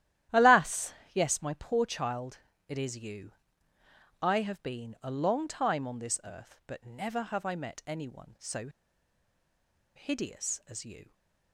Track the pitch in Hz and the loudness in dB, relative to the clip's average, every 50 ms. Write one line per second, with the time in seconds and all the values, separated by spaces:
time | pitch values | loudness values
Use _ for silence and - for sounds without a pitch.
0 | _ _ _ _ _ - - 226 233 254 254 202 156 - - - - - - - | _ _ _ _ _ 2 6 10 12 12 12 10 8 2 -6 -6 -6 -8 -12 -18
1 | - - - 190 170 139 - - 160 147 156 - - - 240 233 233 - - - | -20 -4 0 0 2 2 0 -2 -2 -6 -6 -6 -4 0 2 2 2 0 -2 -4
2 | 143 120 123 123 127 127 - - _ _ _ _ _ - 143 135 135 127 120 117 | -2 -2 -2 -4 -6 -10 -12 -16 _ _ _ _ _ -8 -4 -4 -4 -4 -4 -8
3 | 113 107 104 101 101 110 - _ _ _ _ _ _ _ _ _ _ - - - | -8 -10 -10 -10 -12 -16 -18 _ _ _ _ _ _ _ _ _ _ -20 -20 -20
4 | - _ _ _ - 180 196 220 214 202 202 - - 135 127 117 117 113 110 - | -20 _ _ _ 0 2 2 2 0 -2 -6 -6 -6 -8 -6 -6 -10 -12 -14 -10
5 | - 131 131 139 151 185 226 285 320 302 - - 269 226 170 147 135 123 123 120 | -8 -6 -4 0 2 2 2 2 -2 -6 -4 0 2 2 2 0 -2 -4 -6 -6
6 | 117 117 - - - 104 95 87 - - - _ _ - 131 - - 120 117 131 | -4 -4 -4 -4 -6 -12 -14 -14 -16 -18 -20 _ _ -12 -12 -12 -12 -16 -10 -8
7 | 185 226 226 233 233 214 214 196 190 190 185 170 147 117 - - _ - 156 160 | -8 -4 -4 -4 -4 -2 -4 -4 -2 -4 -4 -4 -6 -8 -10 -12 _ -8 -6 -6
8 | 147 123 - - - - 113 _ - - - 113 113 143 - _ _ _ _ _ | -6 -10 -10 -14 -18 -20 -20 _ -10 -8 -6 -6 -8 -8 -14 _ _ _ _ _
9 | _ _ _ _ _ _ _ _ _ _ _ _ _ _ _ _ _ _ _ - | _ _ _ _ _ _ _ _ _ _ _ _ _ _ _ _ _ _ _ -12
10 | - - 285 240 - - - - - - - - _ - 113 - - 120 87 - | -4 -4 -2 -2 -4 -6 -6 -8 -6 -6 -6 -8 _ -14 -12 -12 -12 -12 -14 -16
11 | - - _ _ _ _ _ _ _ _ | -18 -20 _ _ _ _ _ _ _ _